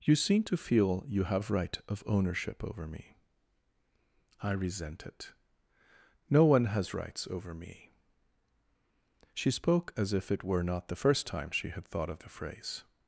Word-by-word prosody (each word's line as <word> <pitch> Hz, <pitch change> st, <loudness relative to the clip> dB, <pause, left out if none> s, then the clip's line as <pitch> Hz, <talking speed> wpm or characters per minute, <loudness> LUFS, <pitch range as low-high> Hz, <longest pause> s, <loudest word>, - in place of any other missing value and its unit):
"You 150 Hz, -, +7 dB
seem 200 Hz, +8 st, +4 dB
to 180 Hz, -, 0 dB
feel 100 Hz, -, +2 dB
you 100 Hz, -2 st, 0 dB
have 95 Hz, +4 st, -1 dB
right 90 Hz, -4 st, -1 dB
of 105 Hz, 0 st, -6 dB
ownership 95 Hz, -4 st, -1 dB
over 80 Hz, -, -8 dB
me. 80 Hz, -, -14 dB, 1.2 s
I 100 Hz, -, -3 dB
resent 90 Hz, -5 st, -5 dB
it. -, -, -14 dB, 1.0 s
No 150 Hz, +3 st, +9 dB
one 135 Hz, -6 st, +7 dB
has 100 Hz, -4 st, -2 dB
rights -, -, -6 dB
over 90 Hz, -1 st, -8 dB
me." 80 Hz, +2 st, -15 dB, 1.5 s
She 135 Hz, -, +1 dB
spoke 170 Hz, +6 st, +1 dB
as 100 Hz, -2 st, -1 dB
if 95 Hz, 0 st, -1 dB
it 100 Hz, -, -1 dB
were 90 Hz, -2 st, 0 dB
not 90 Hz, 0 st, -3 dB
the 90 Hz, -, -5 dB
first 140 Hz, +1 st, +3 dB
time -, -, -6 dB
she -, -, -2 dB
had -, -, -10 dB
thought -, -, -4 dB
of -, -, -8 dB
the -, -, -18 dB
phrase. -, -, -9 dB
100 Hz, 165 wpm, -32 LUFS, 90-130 Hz, 1.5 s, No